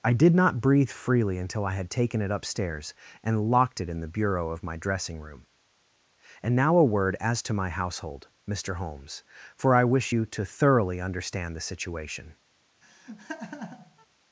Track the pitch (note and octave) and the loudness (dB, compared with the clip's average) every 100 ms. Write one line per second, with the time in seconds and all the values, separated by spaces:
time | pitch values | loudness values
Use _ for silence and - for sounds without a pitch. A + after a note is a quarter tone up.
0 | A#2 A#2+ E3 F3 F#3 A#2 C3 C#3 C3 - | 2 6 6 6 4 2 4 4 4 -2
1 | - B2 G#2 F#2 F2+ A2 G2 F#2+ F2+ - | 2 2 2 -2 -4 -2 -2 -2 -4 0
2 | A#2+ A2 G2 G2+ - - F#2 D2+ - - | 0 0 -2 -2 -4 -4 -4 -4 -10 -18
3 | - - A2 A2 G#2+ B2 B2+ - F2 E2 | -20 -6 -2 0 2 2 2 -2 -6 -6
4 | D#2+ G2+ G#2 F2+ E2 E2 F2 E2 G2 F#2+ | -6 -2 0 0 -2 -6 -8 -6 -4 -4
5 | - D#2+ D2+ C2+ B1+ _ _ _ _ _ | -6 -10 -12 -18 -20 _ _ _ _ _
6 | _ _ - - B2 B2 C#3+ F3 C#3 G#2 | _ _ -20 -8 0 2 4 6 6 4
7 | F#2+ F#2 A2 A#2+ - G#2 F#2 E2 F2+ - | 2 0 -2 -2 -2 -2 -2 -4 -6 -6
8 | D#2+ C#2+ - _ - G#2 - F2+ F2 D2 | -10 -12 -16 _ -6 -6 -4 -6 -6 -10
9 | C#2+ - _ - - _ C3+ B2 B2 C3 | -14 -18 _ -20 -20 _ 4 6 6 2
10 | - A#2 A2 - G2 - C#3+ B2+ F#2 F2+ | 2 0 0 -4 -8 2 4 4 2 -2
11 | F#2 F2+ - F#2+ F2 E2 - F2+ F#2 E2 | -4 -6 -6 -6 -6 -8 -10 -8 -8 -8
12 | D#2 - D#2+ - _ _ _ _ _ _ | -8 -12 -14 -20 _ _ _ _ _ _
13 | - G#3+ - D#4+ G3+ D4 F#3+ - - _ | -20 -20 -12 -12 -10 -12 -14 -16 -20 _
14 | _ _ _ | _ _ _